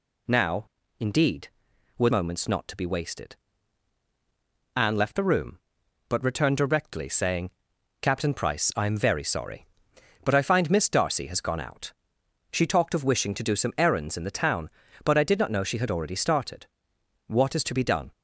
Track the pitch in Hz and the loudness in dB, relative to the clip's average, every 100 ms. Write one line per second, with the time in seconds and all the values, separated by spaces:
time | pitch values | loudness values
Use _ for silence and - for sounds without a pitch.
0 | _ _ - 120 90 92 - _ _ _ | _ _ 0 2 2 -2 -6 _ _ _
1 | 107 151 156 73 - _ _ _ _ - | -2 2 2 0 -12 _ _ _ _ 0
2 | 120 113 85 87 - 98 - - 90 90 | 2 4 0 -4 -2 -4 -4 -6 -2 -2
3 | 82 - - - _ _ _ _ _ _ | -4 -12 -14 -20 _ _ _ _ _ _
4 | _ _ _ _ _ _ _ - 110 107 | _ _ _ _ _ _ _ -2 0 2
5 | 104 - 190 120 62 - _ _ _ _ | 0 0 0 0 -2 -14 _ _ _ _
6 | _ - 127 - 143 139 139 151 _ 82 | _ -2 -2 0 0 2 0 0 _ -8
7 | 71 - 92 90 90 _ _ _ _ _ | -6 -2 -2 -2 -6 _ _ _ _ _
8 | - 135 147 139 82 76 - - 104 107 | -2 0 -2 0 -2 -2 -4 0 0 2
9 | 120 78 73 - 52 53 _ _ _ - | 0 0 -2 -6 -8 -14 _ _ _ -20
10 | _ _ - 139 139 185 156 196 - 143 | _ _ 2 2 4 2 4 2 4 0
11 | 78 - 71 82 - 82 64 - - _ | 0 -4 -6 -4 -4 -4 -6 -12 -18 _
12 | _ _ _ _ _ - 165 185 165 165 | _ _ _ _ _ -2 2 4 2 0
13 | 135 127 101 98 113 104 120 - 170 98 | 0 0 0 -2 -2 0 -2 2 2 2
14 | 76 - 87 - 160 101 78 _ _ - | -4 -6 -6 -2 -2 -2 -6 _ _ -6
15 | - 147 151 196 - 104 98 113 123 85 | 2 2 4 2 2 0 0 -2 -2 -2
16 | 78 92 - 151 - 98 - _ _ _ | -2 -4 0 0 -2 -14 -20 _ _ _
17 | _ _ - 110 131 156 - 131 123 85 | _ _ -2 2 2 0 -2 -2 0 -2
18 | 65 _ | -4 _